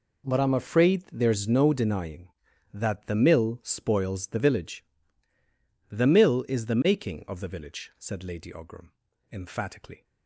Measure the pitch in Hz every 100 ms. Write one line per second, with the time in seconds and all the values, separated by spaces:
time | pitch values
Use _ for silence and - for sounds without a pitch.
0 | _ _ 135 127 135 131 - 165 175 190
1 | - 113 117 104 101 123 151 135 110 101
2 | 82 82 85 _ _ _ _ 101 110 104
3 | - 107 139 147 113 117 - - - 104
4 | 95 95 - 113 143 117 82 - _ _
5 | _ _ _ _ _ _ _ _ _ 107
6 | 127 185 202 123 - 127 113 113 165 202
7 | - 78 - 92 92 90 73 - - _
8 | - 95 90 85 90 87 82 85 82 _
9 | _ _ _ 98 90 - 98 - - -
10 | _ _